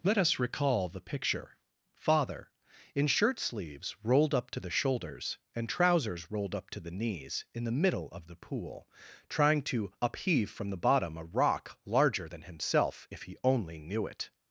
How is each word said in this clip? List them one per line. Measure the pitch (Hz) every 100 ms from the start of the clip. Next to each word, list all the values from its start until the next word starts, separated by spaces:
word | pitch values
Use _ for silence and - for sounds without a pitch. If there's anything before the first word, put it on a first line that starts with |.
Let | 175 220
us | 170 -
recall | 123 - 143 113 90
the | 92
picture: | - 139 - 85 - _ _ _ _
Father, | _ - 156 120 78 - _ _ - -
in | 143
shirt | 143 - 269 254
sleeves | - 113 82 71 - -
rolled | 107 131 151
up | 139 -
to | -
the | 92
shoulders, | - 135 127 80 65 - - _
and | 117 117
trousers | - 175 175 117 87 -
rolled | 104 98
up | 95 -
to | 107
the | 85
knees, | 90 117 85 67 - -
in | 117
the | 117
middle | 123 185 117 78
of | 95
the | 85
pool, | 85 - 131 85 53 - - - - _
trying | - 147 151
to | 143 120 101 _
upheave | 120 - - 147 101
from | - 101
the | 95
bottom | 120 135 87 82
a |
rock | 82 101 139 73 - -
larger | - 117 147 110
than | 82 80
himself | 78 82 - 156 82 - -
if | 90
he | - 92
only | 127 131 82 80
knew | 76 107
it! | 87 - - _ _